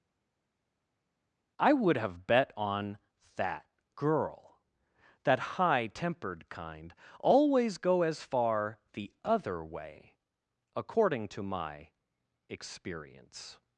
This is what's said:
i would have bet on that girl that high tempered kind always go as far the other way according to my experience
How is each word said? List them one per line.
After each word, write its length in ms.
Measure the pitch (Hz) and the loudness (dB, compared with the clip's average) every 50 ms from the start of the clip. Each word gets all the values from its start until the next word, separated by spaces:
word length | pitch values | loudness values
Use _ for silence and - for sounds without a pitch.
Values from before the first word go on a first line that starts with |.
| _ _ _ _ _ _ _ _ _ _ _ _ _ _ _ _ _ _ _ _ _ _ _ _ _ _ _ _ _ _ _ | _ _ _ _ _ _ _ _ _ _ _ _ _ _ _ _ _ _ _ _ _ _ _ _ _ _ _ _ _ _ _
i 160 | - - 233 302 | 4 4 4 6
would 240 | 269 226 175 151 | 6 4 4 4
have 280 | 123 110 98 87 87 92 | 4 0 -4 -6 -8 2
bet 260 | - 117 123 135 - - | 6 6 6 6 2 -4
on 420 | - 104 101 101 101 104 101 101 - _ _ _ _ _ _ _ | -4 -2 -2 -2 -2 -2 -4 -6 -10 _ _ _ _ _ _ _
that 300 | - 101 90 80 76 _ _ _ _ _ _ _ | -4 -4 -4 -4 -8 _ _ _ _ _ _ _
girl 640 | - 143 151 160 143 104 78 73 - - - _ _ _ _ _ _ _ _ _ _ _ - _ _ _ | -4 -2 0 0 0 0 -2 -6 -12 -20 -20 _ _ _ _ _ _ _ _ _ _ _ -20 _ _ _
that 160 | 143 131 127 | 2 2 2
high 480 | - - - - 185 170 147 123 117 | 2 -8 0 0 2 4 4 2 0
tempered 600 | 107 _ - 170 175 165 _ - 98 90 80 - _ | -4 _ -4 -4 -4 -4 _ -6 -8 -8 -8 -12 _
kind 440 | - 90 85 80 78 78 80 85 - _ - - - - | -12 -10 -10 -10 -12 -12 -16 -18 -18 _ -20 -20 -18 -2
always 580 | - - 226 269 302 294 277 254 240 226 180 | 2 4 6 6 6 4 4 2 2 0 -4
go 240 | - - 180 185 180 | -2 0 2 2 2
as 200 | 170 160 156 - | 2 0 -2 -6
far 580 | - _ - 127 120 113 110 107 104 104 113 _ _ _ | -8 _ 0 0 2 2 2 0 -2 -4 -6 _ _ _
the 200 | - 110 101 - _ _ - | -10 -10 -10 -10 _ _ 0
other 400 | 202 226 214 - 107 92 85 80 | 0 0 0 0 -4 -6 -6 -8
way 540 | 78 80 80 76 76 76 - - _ _ _ _ _ _ _ _ _ _ _ _ _ _ | -10 -10 -10 -12 -12 -16 -20 -20 _ _ _ _ _ _ _ _ _ _ _ _ _ _
according 520 | 117 113 - - 220 220 185 147 117 107 98 | -8 -8 -2 2 2 2 2 2 -2 -4 -8
to 120 | - 117 | -8 -8
my 480 | 98 98 98 90 82 76 73 73 76 _ _ _ _ _ _ _ _ _ _ _ _ _ | -6 -6 -4 -6 -6 -8 -10 -14 -18 _ _ _ _ _ _ _ _ _ _ _ _ _
experience 1080 | 107 - - - - - _ 98 85 80 76 67 64 67 60 _ - - - - - _ _ _ _ | -14 -14 -12 -16 -16 -12 _ -8 -8 -8 -10 -14 -20 -20 -20 _ -20 -18 -18 -18 -20 _ _ _ _